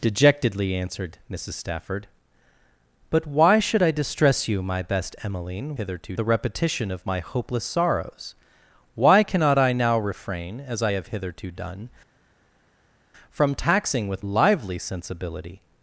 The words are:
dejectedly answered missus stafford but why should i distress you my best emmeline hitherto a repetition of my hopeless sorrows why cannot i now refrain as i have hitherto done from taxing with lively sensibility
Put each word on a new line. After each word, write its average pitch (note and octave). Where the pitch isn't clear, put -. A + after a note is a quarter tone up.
dejectedly G2+
answered F#2
missus G2
stafford F#2+
but D#3+
why D#3+
should G#3
i E3
distress C#3+
you G2
my F#2
best F#2
emmeline G2
hitherto F#2
a A2
repetition A2+
of F2+
my F#2
hopeless A#2+
sorrows -
why E3+
cannot D3+
i C3
now A#2+
refrain G2
as B2
i G#2+
have G2
hitherto F#2
done F2+
from C#3+
taxing C3
with G2
lively G#2+
sensibility E2+